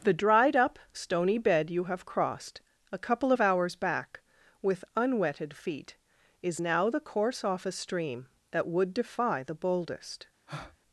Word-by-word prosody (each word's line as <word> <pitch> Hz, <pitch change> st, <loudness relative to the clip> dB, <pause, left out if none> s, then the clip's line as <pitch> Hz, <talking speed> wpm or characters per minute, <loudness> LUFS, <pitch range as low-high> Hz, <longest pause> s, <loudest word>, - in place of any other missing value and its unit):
The 200 Hz, -, +5 dB
dried 215 Hz, -, +6 dB
up 250 Hz, +3 st, +4 dB
stony 185 Hz, +5 st, 0 dB
bed 155 Hz, -8 st, +3 dB
you 175 Hz, +1 st, -2 dB
have 180 Hz, 0 st, -6 dB
crossed -, -, -3 dB, 0.3 s
a -, -, -4 dB
couple 245 Hz, +2 st, +1 dB
of 255 Hz, -3 st, +5 dB
hours 180 Hz, -3 st, +3 dB
back 180 Hz, -, -3 dB, 0.4 s
with 190 Hz, -3 st, -1 dB
unwetted 170 Hz, -, 0 dB
feet -, -, -9 dB, 0.5 s
is 175 Hz, -2 st, -3 dB
now 170 Hz, +5 st, +2 dB
the 305 Hz, -, 0 dB
course 235 Hz, -4 st, -2 dB
off 190 Hz, -1 st, -1 dB
a 190 Hz, -, -2 dB
stream 160 Hz, -9 st, -5 dB, 0.2 s
that 165 Hz, -, -1 dB
would 180 Hz, +2 st, 0 dB
defy 235 Hz, -, -1 dB
the 165 Hz, -, -8 dB
boldest. 180 Hz, 0 st, -4 dB
185 Hz, 155 wpm, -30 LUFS, 170-225 Hz, 0.5 s, dried